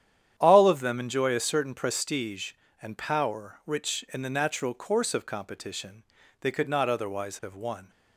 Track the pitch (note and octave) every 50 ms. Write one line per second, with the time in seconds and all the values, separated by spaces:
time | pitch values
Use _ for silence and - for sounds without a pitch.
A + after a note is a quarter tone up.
0 | _ _ _ _ _ _ _ _ D3+ E3 F#3 G3+ G3 G3 E3+ C#3 B2+ B2 A#2+ B2
1 | B2 A#2+ B2 C3+ C3 C3 B2 A#2+ - - - D#3 C#3 C3+ A#2+ - - B2 - -
2 | - - D#3 C#3 A#2 G#2+ G2+ F#2+ - - - _ _ _ _ _ - A2 G#2+ -
3 | - - D3+ D3+ C#3+ A#2+ G#2+ A2 G#2 G2+ - - _ - D3+ C#3+ - - - -
4 | - - - C3+ C3 C3 C3+ C#3 D3 D#3 - - C#3+ B2 B2 _ - - G#3 A#3
5 | A#3 - - A#2 - - - G#2 F#2+ - G#2 - - G2+ F#2 - - G2 G2 A2
6 | _ _ _ _ - - _ _ - C3+ - - D3+ C#3 D3 C#3+ C3 B2 A#2+ A2+
7 | A2 G2+ G2 G2 G2+ G2+ - - - G2 G2 G2 A2 A#2+ A2+ F#2+ F#2+ G2 _ _
8 | _ _ _